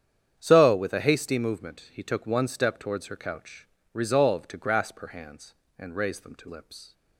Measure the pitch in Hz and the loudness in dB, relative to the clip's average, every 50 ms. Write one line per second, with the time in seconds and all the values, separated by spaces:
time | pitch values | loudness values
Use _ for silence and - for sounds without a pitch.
0 | _ _ _ _ _ _ _ _ - - 160 165 156 127 107 92 95 90 - 98 | _ _ _ _ _ _ _ _ 4 8 8 10 10 8 6 2 -2 -4 -4 0
1 | 98 143 151 135 - - 139 123 117 113 110 95 - 82 76 - - - _ - | 2 2 2 0 0 -4 -2 -2 0 -2 -4 -4 -8 -14 -14 -16 -20 -18 _ -16
2 | 98 - 123 104 - 110 113 120 131 127 - - 127 113 - - - 104 101 95 | -8 -6 -6 -6 -2 -2 0 0 0 -2 0 0 0 0 0 -4 -8 -6 -6 -6
3 | - - 101 - - 95 82 80 _ - - - - _ _ _ _ _ _ 113 | -8 -12 -16 -10 -8 -10 -10 -10 _ -20 -20 -20 -20 _ _ _ _ _ _ -6
4 | 117 104 123 139 143 123 98 82 - - - 87 - 101 110 110 - - - - | -2 2 4 4 4 4 2 0 -6 -12 -16 -8 -4 0 0 0 0 -4 -10 -16
5 | - 82 - 87 80 76 73 76 - - _ _ _ _ _ - 92 87 82 98 | -16 -14 -14 -14 -16 -16 -18 -20 -20 -20 _ _ _ _ _ -16 -14 -10 -6 -4
6 | 104 98 - - _ - 82 - - 87 85 80 - _ - - - - _ _ | -4 -4 -4 -8 _ -20 -20 -20 -16 -16 -16 -16 -18 _ -20 -20 -20 -20 _ _
7 | _ _ _ | _ _ _